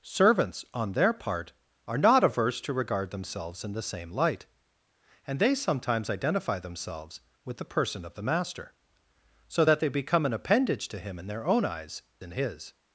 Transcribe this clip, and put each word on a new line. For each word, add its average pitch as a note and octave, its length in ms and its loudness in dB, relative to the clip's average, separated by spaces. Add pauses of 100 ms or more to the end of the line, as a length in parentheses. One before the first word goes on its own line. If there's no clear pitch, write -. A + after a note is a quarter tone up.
Servants, F#3 720 2
on A2 200 -2
their F3 200 4
part, F2 400 -4 (340)
are A#2 100 -4
not A3+ 260 8
averse B2 380 2
to - 120 -4
regard G#2+ 380 0
themselves F2+ 520 -8
in G2+ 100 -6
the A2 80 -4
same E2+ 300 -8
light; B2 340 -2 (800)
and C#3 120 -4
they A#3 140 4
sometimes B2 560 0
identify B2+ 500 0
themselves E2+ 640 -10 (240)
with B2+ 120 -6
the - 80 -8
person A#2 380 -2
of E2+ 120 -12
the G2+ 80 -8
master, D#3+ 500 -4 (760)
so - 180 4
that D3+ 180 6
they D3+ 80 2
become C#3+ 360 0
an B2 80 0
appendage G3+ 560 0
to G2 100 -8
him F2+ 200 -8
in F2 80 -10
their A2 180 -6
own G3+ 200 2
eyes D#2+ 380 -8 (180)
in F2 120 -12
his. G#2 400 -6 (220)